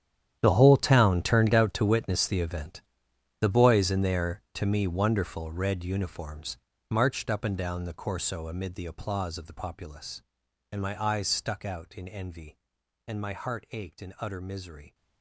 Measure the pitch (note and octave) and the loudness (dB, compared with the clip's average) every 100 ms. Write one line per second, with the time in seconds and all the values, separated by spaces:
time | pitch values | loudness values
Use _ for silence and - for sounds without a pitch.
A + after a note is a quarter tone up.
0 | _ _ _ _ A2 F#2 C#3 C3+ - C3 | _ _ _ _ 4 8 8 8 6 6
1 | G#2 F2+ - A2+ G#2+ A2+ A2 - G#2 A2+ | 6 4 4 4 6 4 2 0 2 2
2 | - F2+ - F#2 E2 E2 D#2 - _ _ | 0 -2 0 -2 -2 -6 -8 -14 _ _
3 | _ _ _ _ G#2+ A2 B2 A2 F#2 G2 | _ _ _ _ 2 6 8 6 4 2
4 | F#2+ F2+ E2+ - _ - G2+ G#2 G2 F2 | 2 0 -2 -4 _ -4 0 0 0 0
5 | G#2+ G#2+ F2 E2 D#2+ E2 F#2+ F#2+ F2 G2 | 2 2 -2 -6 -8 -2 -2 -2 -2 -4
6 | F2+ - D2+ D2+ - - _ _ _ A2 | -4 -6 -10 -10 -12 -14 _ _ _ 2
7 | C3+ - - G#2 G#2+ F#2 F2 F2 F2 E2+ | 2 0 -4 -2 -2 -2 -4 -4 -6 -6
8 | - F2+ - F2 E2 F2 F#2+ F#2 E2+ - | -6 -4 -4 -6 -6 -6 -6 -6 -10 -8
9 | - G2+ F2+ D#2+ D#2 - F#2 - E2 D2+ | -6 -4 -4 -8 -12 -10 -10 -8 -14 -14
10 | - - _ _ _ _ _ G#2 G2 G2+ | -14 -16 _ _ _ _ _ -6 -4 -2
11 | G#2+ G#2+ G2 - - G2+ G2+ F2 E2 - | -2 -2 -2 -4 -4 -6 -8 -8 -10 -14
12 | F#2 G2+ F#2 E2+ D#2 _ _ _ _ _ | -12 -8 -10 -10 -16 _ _ _ _ _
13 | - G#2+ G2+ F#2+ B2+ A2+ _ A#2 F2+ - | -10 -6 -6 -6 -6 -8 _ -12 -12 -12
14 | F#2+ - G#2+ F#2+ F#2 F#2+ F#2 D2+ C#2+ _ | -16 -10 -8 -8 -8 -10 -10 -16 -20 _
15 | _ _ | _ _